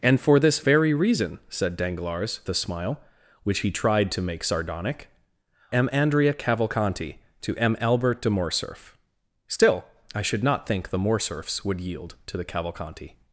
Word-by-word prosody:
"And 125 +1 +6
for 145 +1 +7
this 150 -1 +5
very 150 +2 +5
reason," 195 +10 +1
said 85 0 -3
Danglars 85 -1 -4
a - - -2
smile, 85 0 -3 0.4
which 100 -2 0
he 105 - 0
tried 105 0 +2
to - - -2
make 85 -2 -5
sardonic, - - -3 0.6
"M. 125 +1 +3
Andrea 145 0 +4
Cavalcanti 110 -6 -1 0.2
to - - -4
M. 115 -1 +2
Albert 120 +1 +2
de 115 - +1
Morcerf." 90 -6 -3 0.5
"Still, - - +4 0.3
I 105 - -3
should 110 +3 -1
not 140 0 +1
think 100 -6 -3
the 95 - -2
Morcerfs 105 +3 -1
would 100 -3 -3
yield 90 -1 -9
to - - -7
the - - -5
Cavalcanti?" 85 0 -8
110 Hz, 160 wpm, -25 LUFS, 90-135 Hz, 0.6 s, for